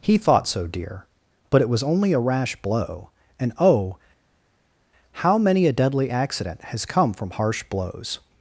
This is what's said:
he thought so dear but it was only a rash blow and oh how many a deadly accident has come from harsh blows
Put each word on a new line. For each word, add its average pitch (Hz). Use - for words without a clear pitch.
he 214
thought 143
so 90
dear 85
but 135
it 117
was 117
only 185
a 143
rash 127
blow 95
and 123
oh 110
how 190
many 190
a 139
deadly 135
accident 123
has -
come 156
from 92
harsh 107
blows -